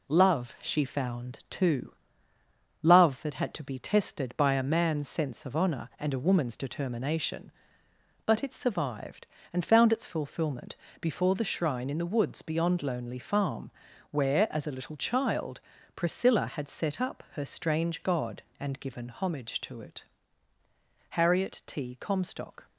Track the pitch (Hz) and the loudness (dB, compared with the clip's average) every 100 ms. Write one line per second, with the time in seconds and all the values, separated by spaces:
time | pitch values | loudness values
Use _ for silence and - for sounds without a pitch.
0 | _ 160 190 139 120 - - - 135 - | _ 4 6 4 -4 -10 -4 -2 -2 -2
1 | 127 120 123 120 - - 180 135 - _ | -4 -4 -8 -12 -14 0 2 2 -4 _
2 | _ _ _ _ _ _ _ _ 160 180 | _ _ _ _ _ _ _ _ 8 10
3 | 170 127 156 - 147 - 139 131 - 208 | 10 4 -6 -4 -6 -4 -8 -8 2 2
4 | - - 127 - 139 135 131 160 170 151 | 2 -4 -4 2 4 4 2 2 2 0
5 | 143 - 143 117 135 143 185 139 113 - | -2 -4 -4 -4 -4 0 0 0 -6 -6
6 | 147 135 151 196 120 - 135 - 135 120 | -4 0 4 4 2 -4 -8 -4 -4 -2
7 | 135 160 - - - _ _ _ _ _ | -2 -2 -4 -6 -12 _ _ _ _ _
8 | _ _ - 220 277 - 247 190 135 107 | _ _ 0 0 0 -2 -2 0 -2 -4
9 | - - - - - 180 - 226 233 220 | -12 -14 -20 -20 -6 -4 4 6 8 4
10 | - 165 147 - 160 127 - - - - | -2 -4 -4 -2 -2 -4 -10 -16 -20 -6
11 | 160 - 185 190 220 - 165 123 127 151 | -6 2 2 2 -2 0 0 0 -2 -2
12 | 170 226 156 120 - 160 175 180 143 123 | 0 0 0 -2 -4 0 2 2 0 -4
13 | 120 127 - 208 175 113 - - - - | -6 -8 -2 0 0 -2 -10 -16 -20 -20
14 | _ 147 135 147 220 156 151 131 - 151 | _ 0 2 2 2 0 -4 -6 -8 -6
15 | - 254 262 233 - 127 - - - - | -2 0 0 -2 -4 -12 -18 -20 -20 -4
16 | 170 - 247 214 113 - - - 156 - | -4 2 2 4 0 -4 -8 -4 -4 -2
17 | 254 - - - 139 - 165 156 170 160 | -6 -6 -12 -6 -4 -2 0 0 0 -2
18 | - 170 117 104 _ _ 143 135 139 123 | -2 0 -2 -8 _ _ -6 -4 -6 -8
19 | 120 - 185 147 117 - - 120 110 - | -10 -4 -4 -4 -8 -10 -10 -12 -12 -16
20 | _ _ _ _ _ _ _ _ _ _ | _ _ _ _ _ _ _ _ _ _
21 | _ 170 170 180 190 - - - 123 123 | _ 0 2 2 -2 -8 -8 -6 -6 -8
22 | - 190 180 - 113 - - | -4 -2 -2 -6 -12 -14 -20